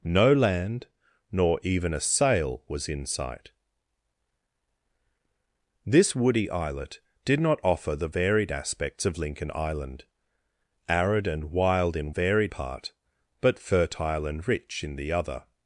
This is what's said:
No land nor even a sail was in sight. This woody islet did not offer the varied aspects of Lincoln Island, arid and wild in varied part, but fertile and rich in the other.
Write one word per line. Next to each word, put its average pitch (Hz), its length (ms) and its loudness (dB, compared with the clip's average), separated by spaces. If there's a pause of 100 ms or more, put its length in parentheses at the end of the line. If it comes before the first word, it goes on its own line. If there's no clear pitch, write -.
No 95 300 4
land 110 540 0 (440)
nor 87 320 4
even 90 300 0
a 76 60 -4
sail 82 680 0
was 73 220 -6
in 71 160 -6
sight. 64 460 -8 (2250)
This 151 300 4
woody 120 340 2
islet 71 500 -4 (240)
did 139 160 2
not 156 240 2
offer 85 320 2
the 80 140 -2
varied 95 440 0
aspects - 540 -6
of 85 120 -2
Lincoln 76 360 -6
Island, 73 520 -6 (840)
arid 98 400 2
and 78 240 -4
wild 90 440 2
in 76 180 -4
varied 95 440 0
part, - 460 -10 (480)
but 127 180 2
fertile 78 680 0
and 78 200 -6
rich - 360 -4
in 73 140 -8
the 73 160 -4
other. 71 340 -4 (180)